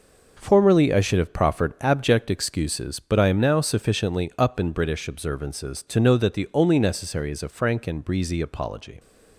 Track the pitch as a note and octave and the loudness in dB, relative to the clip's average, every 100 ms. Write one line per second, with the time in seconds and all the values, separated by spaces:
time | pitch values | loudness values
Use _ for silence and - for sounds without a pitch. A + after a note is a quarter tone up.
0 | _ _ _ - - G3+ G3 F3 C#3 G2+ | _ _ _ -16 4 6 6 6 4 2
1 | G2 G2 D#2+ - E2 - E2 - B2+ C#3+ | 2 0 0 0 0 2 -4 -2 0 0
2 | C3 A#2 - F#2+ - - D2+ - B1+ - | 2 0 0 -6 -4 -4 -4 -4 -8 -10
3 | _ G#2 G2 F#2+ C3 D#3 D3 A2+ - G#2 | _ 2 4 4 2 0 0 -2 -2 -2
4 | G2 F2+ F2 - B2 - F2 D#2+ E2 D2+ | -2 -2 -4 -2 -2 0 -4 -2 -2 -2
5 | - C#2 D#2+ C#2 C#2+ - C2+ C2+ - A#2 | -8 -8 -8 -6 -8 -8 -10 -12 -4 2
6 | A#2+ B2 A2 - F#2 C#3+ E3+ D#3 G2+ - | 4 4 0 -2 -4 0 2 2 2 -2
7 | F#2 D#2+ D2 D2 D2 - A#2 A#2 F#2 D#2+ | -8 -6 -6 -8 -10 -4 -2 -2 -4 -8
8 | D2 F#2 E2+ E2+ D#2 - B1 G1+ - - | -4 -2 -2 -4 -6 -6 -8 -10 -16 -20
9 | _ _ _ | _ _ _